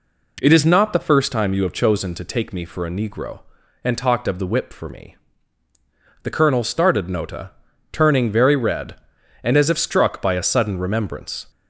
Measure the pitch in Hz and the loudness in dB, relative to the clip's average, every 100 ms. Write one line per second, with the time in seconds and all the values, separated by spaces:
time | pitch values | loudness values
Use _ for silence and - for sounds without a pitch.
0 | _ _ _ - 139 160 156 180 214 165 | _ _ _ 0 4 6 6 4 2 -2
1 | - 143 127 117 101 98 92 - 117 104 | 2 2 2 -2 0 0 -2 0 2 2
2 | 92 85 87 123 113 92 85 - 85 90 | -2 -6 -6 -4 -4 -6 -8 -6 -6 -4
3 | 107 92 60 - - _ _ _ 123 117 | -6 -6 -10 -10 -18 _ _ _ -4 -2
4 | 127 120 - 90 92 120 - - 78 69 | 0 0 -2 -2 -2 -2 -4 -12 -12 -12
5 | - _ _ _ _ _ _ _ _ _ | -18 _ _ _ _ _ _ _ _ _
6 | _ _ 117 - 147 127 113 - 180 117 | _ _ -8 0 2 2 -2 0 2 0
7 | 87 90 80 - 95 _ _ _ _ - | -2 -6 -6 -10 -12 _ _ _ _ 0
8 | 156 139 120 107 131 143 113 80 69 - | 2 4 2 2 2 2 0 -4 -8 -14
9 | _ _ _ _ - 139 147 165 - 190 | _ _ _ _ 0 2 2 0 -2 0
10 | 120 - 98 92 - 127 107 92 92 110 | 0 0 -2 -2 0 0 0 -2 -2 -2
11 | 104 - - - - _ | -4 -8 -10 -14 -16 _